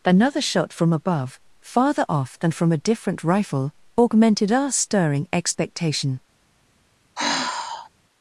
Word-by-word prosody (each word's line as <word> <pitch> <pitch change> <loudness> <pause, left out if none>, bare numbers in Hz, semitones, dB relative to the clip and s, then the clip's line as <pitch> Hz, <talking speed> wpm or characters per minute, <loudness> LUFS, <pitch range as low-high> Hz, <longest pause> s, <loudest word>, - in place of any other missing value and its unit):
Another 235 - +4
shot 190 - 0
from 170 -1 +2
above, 155 -5 -3 0.2
farther 285 +4 +1
off 140 -5 -4
than 170 -2 +1
from 165 +1 +1
a 165 - +1
different 210 +2 -2
rifle, 160 -6 -1 0.3
augmented 220 -3 +5
our 265 +3 +1
stirring 160 -11 +1
expectation. 155 -5 -2
180 Hz, 110 wpm, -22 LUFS, 155-225 Hz, 0.3 s, augmented